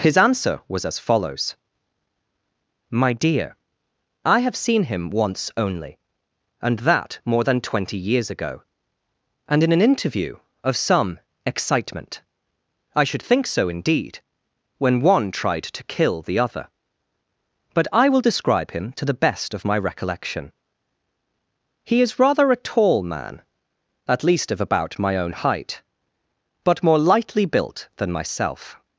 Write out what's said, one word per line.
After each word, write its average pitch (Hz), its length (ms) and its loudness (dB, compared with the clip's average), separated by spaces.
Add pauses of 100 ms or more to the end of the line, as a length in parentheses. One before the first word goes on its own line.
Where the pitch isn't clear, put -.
His 156 160 4
answer 196 500 2
was 95 160 -4
as 80 140 -4
follows: 87 580 -2 (1300)
"My 123 240 0
dear, 123 420 -2 (720)
I 190 140 4
have 247 160 -2
seen 226 300 0
him 87 260 -4
once 104 440 -2
only, 90 440 -4 (600)
and 117 200 -2
that 131 440 -2
more 117 200 0
than 127 180 0
twenty 101 360 -4
years 107 340 -2
ago, 73 320 -8 (840)
and 147 160 2
in 165 120 4
an 170 80 4
interview 113 540 0 (280)
of 131 140 -2
some 104 420 0 (260)
excitement" - 760 -4 (760)
I 143 80 2
should 139 180 -4
think 262 240 0
so 98 220 -2
indeed, 90 520 -4 (580)
when 127 240 2
one 131 300 4
tried 87 320 -2
to - 280 -16
kill 98 300 0
the 90 160 -2
other 117 320 -2 (1040)
"but 165 180 2
I 254 160 4
will 262 140 2
describe 107 500 0
him 98 220 -6
to - 100 -8
the 135 160 -2
best - 340 -2
of 101 120 -8
my 104 120 2
recollection. 90 760 -6 (1300)
He 240 160 2
is 247 200 0
rather 277 300 4
a 247 140 0
tall 175 380 2
man, 73 400 -8 (680)
at 127 160 0
least 147 260 2
of 98 120 -2
about 87 360 -2
my 98 200 0
own 87 160 -2
height, - 480 -4 (840)
but 175 200 2
more 160 140 6
lightly 202 460 2
built - 540 -2
than 87 200 -2
myself. - 640 -6 (180)